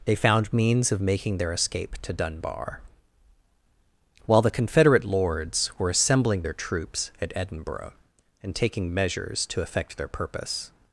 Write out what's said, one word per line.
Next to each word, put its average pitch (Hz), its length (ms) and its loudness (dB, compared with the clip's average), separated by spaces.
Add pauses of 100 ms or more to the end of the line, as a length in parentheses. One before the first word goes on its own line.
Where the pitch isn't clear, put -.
They 110 100 2
found 110 360 2
means 117 400 2
of 98 100 0
making 98 360 0
their 87 160 -2
escape - 480 -4
to - 120 -8
Dunbar; 80 680 -6 (1400)
while 110 160 8
the 110 80 2
confederate 135 560 6
lords 90 720 -2
were 90 140 0
assembling 113 520 2
their 80 120 -4
troops - 580 -6 (100)
at 85 140 -6
Edinburgh, 80 600 -8 (460)
and 98 140 -8
taking 98 380 -2
measures - 540 -2
to - 140 -4
effect - 360 -6
their 71 100 -6
purpose. - 640 -8 (220)